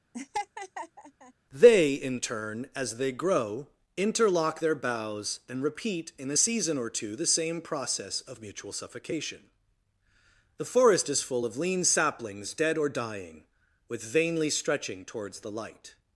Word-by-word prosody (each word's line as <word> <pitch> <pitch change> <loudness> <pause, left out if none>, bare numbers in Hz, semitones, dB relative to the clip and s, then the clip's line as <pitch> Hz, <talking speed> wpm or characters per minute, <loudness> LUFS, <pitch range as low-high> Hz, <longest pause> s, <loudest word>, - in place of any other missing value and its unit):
They 150 - +9
in 130 -3 -5
turn, 110 +4 -6
as 125 -5 -4
they 135 +1 -1
grow, 135 - -1 0.3
interlock 180 -6 +2
their 160 0 +1
boughs, 110 -6 -4
and 130 +1 -7
repeat 165 +2 -4
in 135 0 -8
a 145 - +2
season 200 -6 +4
or 115 -2 -5
two 105 -1 -5
the 170 - -5
same 165 0 +3
process 165 - -3
of - - -17
mutual - - -13
suffocation. - - -7 1.1
The - - -7
forest - - +5
is 140 - +2
full 120 -2 -3
of 120 +2 -5
lean 180 +2 -1
saplings 100 -9 +2
dead 160 0 +1
or 145 -1 +1
dying 95 - -8 0.4
with 115 -2 -8
vainly 160 +5 +1
stretching 95 -7 -2
towards 100 0 -10
the - - -11
light. - - -12
140 Hz, 140 wpm, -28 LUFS, 115-165 Hz, 1.1 s, They